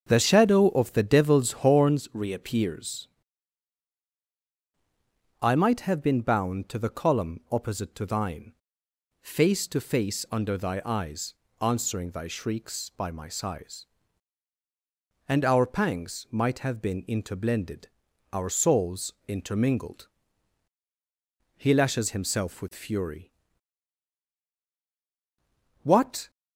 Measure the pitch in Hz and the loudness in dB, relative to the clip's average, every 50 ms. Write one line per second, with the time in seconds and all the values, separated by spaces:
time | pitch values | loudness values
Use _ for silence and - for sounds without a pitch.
0 | _ - 117 120 - - 185 208 226 202 202 196 202 185 - 135 117 - - 113 | _ 4 4 4 4 6 6 6 8 8 6 6 6 4 4 2 0 2 0 0
1 | 107 104 143 147 147 147 147 139 123 117 - - - 135 143 147 143 143 147 139 | 2 6 6 4 6 6 4 4 4 0 -6 2 4 6 6 8 6 4 2 0
2 | - - - 107 104 98 95 87 _ - 120 113 107 90 76 - - - - - | -2 -8 -6 -6 -4 -4 -4 -8 _ -2 0 0 0 0 -2 -6 -10 -12 -12 -12
3 | - _ _ _ _ _ _ _ _ _ _ _ _ _ _ _ _ _ _ _ | -14 _ _ _ _ _ _ _ _ _ _ _ _ _ _ _ _ _ _ _
4 | _ _ _ _ _ _ _ _ _ _ _ _ _ _ _ _ _ _ _ _ | _ _ _ _ _ _ _ _ _ _ _ _ _ _ _ _ _ _ _ _
5 | _ _ _ _ _ _ _ _ - 117 127 151 190 233 247 - - 190 190 151 | _ _ _ _ _ _ _ _ 2 2 4 4 4 2 2 0 -2 -4 -4 0
6 | - 147 135 123 113 - 117 104 95 90 92 95 98 - - 117 107 104 - - | 0 0 0 0 2 2 0 0 0 -2 -4 -6 -6 -6 -6 -4 -4 -4 -6 0
7 | - 165 143 113 90 80 82 - _ _ 120 117 - 113 104 - 101 - _ - | 0 2 2 2 0 -4 -8 -12 _ _ -4 -4 -4 -4 -6 -6 -8 -10 _ -8
8 | 107 92 110 107 107 95 80 - - 104 _ _ _ _ _ _ _ _ _ _ | -6 -2 -2 -2 -2 -2 -6 -10 -14 -20 _ _ _ _ _ _ _ _ _ _
9 | _ _ _ _ _ - - - 160 185 202 - - - - 139 - - - 127 | _ _ _ _ _ -10 0 2 2 2 2 0 -4 -4 -4 -6 -4 0 -2 0
10 | 104 98 - - - _ - 113 104 101 101 92 101 92 95 98 - 117 117 107 | 0 -2 -4 -8 -8 _ -4 -4 -2 -2 -4 -4 -4 -4 -4 -4 -4 -4 -4 -4
11 | 90 76 76 - - - _ _ _ _ _ _ 110 117 120 117 - - - 92 | -4 -6 -10 -12 -12 -14 _ _ _ _ _ _ 0 0 0 0 -2 -4 -4 -4
12 | 87 87 87 85 82 82 - - - 117 110 113 - - - - - - _ - | -6 -6 -8 -10 -10 -10 -12 -6 -6 -4 -6 -6 -8 -10 -12 -12 -12 -14 _ -8
13 | 101 87 82 80 76 82 - - - 98 85 67 - _ - - - _ _ _ | -8 -6 -6 -10 -12 -10 -10 -8 -8 -8 -8 -8 -14 _ -20 -20 -20 _ _ _
14 | _ _ _ _ _ _ _ _ _ _ _ _ _ _ _ _ _ _ _ _ | _ _ _ _ _ _ _ _ _ _ _ _ _ _ _ _ _ _ _ _
15 | _ _ _ _ _ - 139 143 139 127 131 127 127 123 - - 208 180 101 85 | _ _ _ _ _ 0 0 2 4 4 4 4 4 2 0 -2 0 0 -2 -4
16 | 85 - - - - _ 113 110 117 123 127 - - 135 123 110 - 101 92 95 | -6 -10 -14 -16 -12 _ -2 0 0 0 0 -2 -6 -6 -6 -4 -4 -4 -4 -4
17 | - - 113 110 101 - 104 92 107 117 120 110 90 80 80 71 - _ _ _ | -4 -4 -4 -4 -4 -4 -8 -4 -2 0 0 0 -2 -6 -10 -16 -16 _ _ _
18 | _ _ _ _ _ _ - 95 92 95 - - - 170 156 113 90 87 92 95 | _ _ _ _ _ _ -6 -6 -4 -4 -4 0 2 2 2 2 0 -2 -6 -8
19 | - - _ _ _ - 104 95 - - 101 104 117 135 131 110 - - - - | -10 -12 _ _ _ -6 -6 -6 -4 -4 -2 0 2 2 0 0 -4 -10 -14 -18
20 | - _ _ _ _ _ _ _ _ _ _ _ _ _ _ _ _ _ _ _ | -20 _ _ _ _ _ _ _ _ _ _ _ _ _ _ _ _ _ _ _
21 | _ _ _ _ _ _ _ _ _ _ _ _ - 135 139 139 139 131 - 123 | _ _ _ _ _ _ _ _ _ _ _ _ 2 2 4 4 2 2 0 -2
22 | 110 - - 101 92 - - 110 95 85 - - 104 92 - - - - 107 101 | -4 -2 -4 -4 -6 -2 -2 -2 -4 -4 -6 -10 -12 -12 -12 -14 -8 -4 -4 -4
23 | 92 80 76 82 90 _ _ _ _ _ _ _ _ _ _ _ _ _ _ _ | -4 -4 -8 -12 -16 _ _ _ _ _ _ _ _ _ _ _ _ _ _ _
24 | _ _ _ _ _ _ _ _ _ _ _ _ _ _ _ _ _ _ _ _ | _ _ _ _ _ _ _ _ _ _ _ _ _ _ _ _ _ _ _ _
25 | _ _ _ _ _ _ _ _ _ _ _ _ _ _ _ _ _ 135 180 226 | _ _ _ _ _ _ _ _ _ _ _ _ _ _ _ _ _ 4 4 4
26 | 262 262 - - - - _ _ _ _ _ | 4 0 -6 -14 -14 -14 _ _ _ _ _